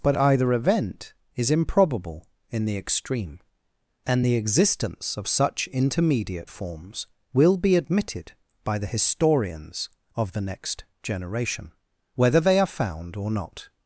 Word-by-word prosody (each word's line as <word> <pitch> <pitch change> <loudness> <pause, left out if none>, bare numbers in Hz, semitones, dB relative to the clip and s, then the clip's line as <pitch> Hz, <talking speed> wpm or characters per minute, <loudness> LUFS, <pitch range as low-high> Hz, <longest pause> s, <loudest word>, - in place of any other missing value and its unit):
But 140 0 +2
either 135 -2 +4
event 120 -1 0 0.2
is 120 +3 +1
improbable 135 - +1 0.2
in 110 -2 -3
the 105 -1 -2
extreme; 100 - -2 0.7
and 125 -1 +2
the 120 -1 +3
existence 110 -2 +1
of - - -7
such - - +2
intermediate 130 - 0
forms 90 +2 -9 0.3
will 165 +9 +6
be 185 0 +4
admitted 170 - -2 0.3
by 105 -1 -2
the 100 -2 -7
historians 105 - +1 0.3
of 110 -5 -3
the 110 - -4
next 95 -1 -6 0.2
generation, 105 +6 -4 0.4
whether 125 +7 +5
they 190 +3 +5
are 195 -2 +3
found 85 -4 -6
or 105 +1 -4
not. 100 -6 -6
115 Hz, 135 wpm, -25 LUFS, 95-140 Hz, 0.7 s, will